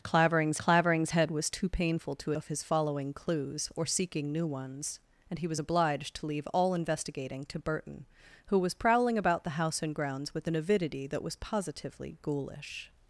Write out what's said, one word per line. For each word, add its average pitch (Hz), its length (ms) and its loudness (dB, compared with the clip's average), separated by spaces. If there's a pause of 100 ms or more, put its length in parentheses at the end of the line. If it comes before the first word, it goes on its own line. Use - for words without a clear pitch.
Clavering's 160 560 4
clavering's 170 540 4
head 165 200 4
was 156 180 -2
too - 200 -4
painful 165 480 0
to - 180 -4
of 151 140 -4
his 151 160 -6
following 147 480 0
clues 147 640 -4
or 165 100 -2
seeking 151 460 -2
new 160 160 0
ones, 135 520 -8 (300)
and 170 100 -6
he 170 80 -2
was 160 120 -2
obliged 151 580 2
to 156 120 -6
leave 147 200 -4
all 185 260 2
investigating 147 720 -4
to - 140 -8
Burton, 151 460 -6 (420)
who 196 100 4
was 180 180 0
prowling 240 420 4
about 175 260 2
the 156 140 -4
house 160 240 0
and 151 140 -2
grounds 143 380 -4
with 156 120 -6
an 165 100 0
avidity 156 520 0
that - 160 -4
was - 120 -8
positively 151 840 -6
ghoulish. 143 680 -6 (180)